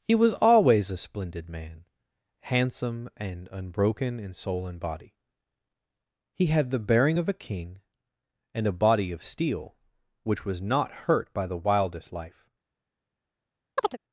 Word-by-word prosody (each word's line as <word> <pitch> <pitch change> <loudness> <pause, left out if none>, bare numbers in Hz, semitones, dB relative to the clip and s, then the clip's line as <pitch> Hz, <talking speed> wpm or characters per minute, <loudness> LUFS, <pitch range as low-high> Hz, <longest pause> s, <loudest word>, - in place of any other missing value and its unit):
He 225 - +4
was 230 0 +6
always 200 - +7
a 95 - -4
splendid 85 -3 -8
man, 80 0 -12 0.5
handsome 125 -1 -1
and 90 -3 -8
unbroken 100 +6 -1
in 100 -3 -10
soul 90 0 -4
and 90 -1 -10
body. 80 -2 -8 1.2
He 180 - +2
had 150 -5 +2
the 130 - 0
bearing 120 +9 +4
of 175 - -1
a 200 - +1
king 95 - -9 0.7
and 115 -1 -2
a 105 - +3
body 100 -1 +3
of 85 -2 -9
steel, - - -4 0.5
which 105 0 -2
was 95 -2 -4
not 100 - 0
hurt - - 0
by 100 -2 -2
the 90 -1 -5
wildest 90 -3 0
life. 85 -1 -12
100 Hz, 140 wpm, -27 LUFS, 90-120 Hz, 1.2 s, always